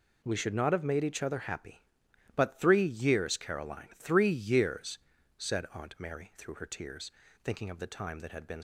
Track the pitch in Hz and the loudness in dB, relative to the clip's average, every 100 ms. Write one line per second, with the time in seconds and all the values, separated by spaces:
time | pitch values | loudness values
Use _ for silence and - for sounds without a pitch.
0 | _ _ 123 110 - 104 131 180 147 143 | _ _ -4 -2 0 2 2 2 2 0
1 | 151 - 139 139 - 90 - - _ _ | 0 -2 -4 -4 -4 -8 -8 -20 _ _
2 | _ _ _ - 131 - 156 196 180 113 | _ _ _ 0 0 4 6 6 4 2
3 | 135 120 80 - - 73 73 71 - - | 4 4 2 -4 -4 -6 -6 -10 -14 -16
4 | - 175 208 147 104 127 92 69 - - | 4 4 6 2 4 4 4 0 -10 -12
5 | _ _ _ _ - 95 85 - 78 - | _ _ _ _ -4 -4 -4 -12 -12 -12
6 | 87 78 90 - - 78 - - 71 - | -10 -10 -14 -16 -14 -12 -10 -10 -10 -10
7 | - _ - _ - - 101 85 85 - | -14 _ -20 _ -6 -6 -6 -8 -10 -8
8 | 92 80 82 82 80 82 | -8 -8 -10 -12 -10 -10